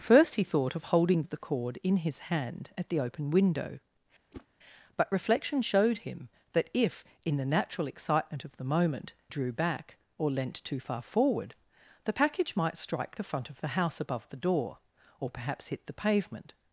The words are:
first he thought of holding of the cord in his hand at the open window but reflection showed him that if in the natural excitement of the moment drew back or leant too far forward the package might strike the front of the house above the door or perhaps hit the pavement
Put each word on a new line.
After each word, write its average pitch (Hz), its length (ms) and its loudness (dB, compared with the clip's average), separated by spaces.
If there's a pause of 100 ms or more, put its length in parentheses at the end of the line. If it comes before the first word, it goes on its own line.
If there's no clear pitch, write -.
first 294 320 8
he 202 100 0
thought 135 320 0
of 160 100 -6
holding 170 360 4
of 151 80 -6
the - 80 -8
cord 123 460 -4
in 190 160 2
his 160 340 -4
hand 143 460 -4
at 180 100 -6
the 160 120 0
open 143 300 -4
window 156 500 2 (1160)
but - 120 2
reflection 240 520 2
showed 220 380 2
him 175 280 -10 (240)
that - 220 0
if 233 320 0 (180)
in 147 140 0
the 135 80 -2
natural 151 420 0
excitement - 560 -2
of - 140 -14
the 127 80 -8
moment 156 480 0 (140)
drew 127 240 -4
back 156 460 -4 (220)
or 151 120 0
leant 131 320 -4
too 135 160 -6
far 120 220 -6
forward 208 540 0 (500)
the 214 80 -2
package 302 420 0
might 165 220 0
strike - 380 -6
the 208 80 -8
front 131 260 -6
of 139 120 -16
the 135 140 -6
house 170 240 0
above 123 300 -6
the 135 80 -14
door 127 420 -2 (420)
or 127 100 -4
perhaps 123 380 -6
hit - 180 -8
the - 80 -12
pavement - 580 -2 (200)